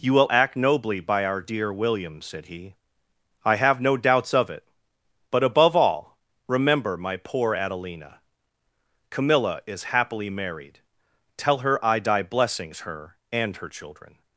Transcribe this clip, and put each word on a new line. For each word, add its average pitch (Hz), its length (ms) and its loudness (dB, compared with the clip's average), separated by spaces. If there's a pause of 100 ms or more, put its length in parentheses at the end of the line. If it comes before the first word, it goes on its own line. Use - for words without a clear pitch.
'"You 131 100 2
will 139 160 6
act 127 260 4
nobly 123 460 0
by 101 240 0
our 95 160 -2
dear 107 320 -4
William," 98 480 -4
said 78 240 -14
he; 87 300 -16 (680)
"I 107 140 2
have 131 260 2
no 135 160 2
doubts 127 340 2
of 127 200 2
it; - 120 -12 (680)
but 127 120 2
above 151 320 6
all, 104 440 2 (280)
remember 127 500 0
my 92 200 -6
poor 117 380 -2
Adelina. 90 640 -8 (920)
Camilla 135 560 0
is 101 200 -10
happily 113 440 -2
married. 87 520 -10 (540)
Tell 143 240 0
her 135 240 0
I 113 140 4
die 104 240 0
blessings 98 600 -2
her, 78 360 -12 (140)
and 113 260 -4
her 85 120 -12
children! - 480 -18 (180)